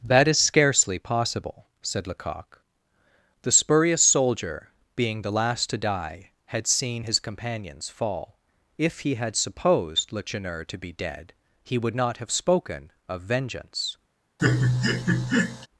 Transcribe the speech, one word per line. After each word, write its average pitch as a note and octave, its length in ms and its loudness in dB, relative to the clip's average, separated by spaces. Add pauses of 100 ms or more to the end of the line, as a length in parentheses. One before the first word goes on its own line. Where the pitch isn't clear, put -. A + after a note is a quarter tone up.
"That B2+ 240 6
is D#3 120 4
scarcely C#3 580 4
possible," - 680 -4 (160)
said F#2+ 240 -6
Lecoq. E2+ 520 -10 (840)
"The B2 80 0
spurious D#3+ 500 4
soldier, A2+ 720 2 (240)
being A2 260 0
the G2+ 100 -4
last A2+ 380 0
to - 80 -4
die, F#2+ 540 -4 (140)
had A2+ 200 -6
seen A#2+ 380 -2
his A2+ 180 -2
companions G#2 720 -10
fall. - 480 -4 (400)
If D#3+ 220 -2
he C#3 160 -2
had A2+ 200 -4
supposed G#2+ 760 0
Lacheneur F#2 500 -6
to G2 140 -12
be F2+ 160 -10
dead, D#2 400 -10 (280)
he - 140 -4
would A#2 180 0
not B2 220 0
have - 140 -12
spoken E2+ 640 -2 (180)
of F2+ 140 -8
vengeance." - 760 -4 (1800)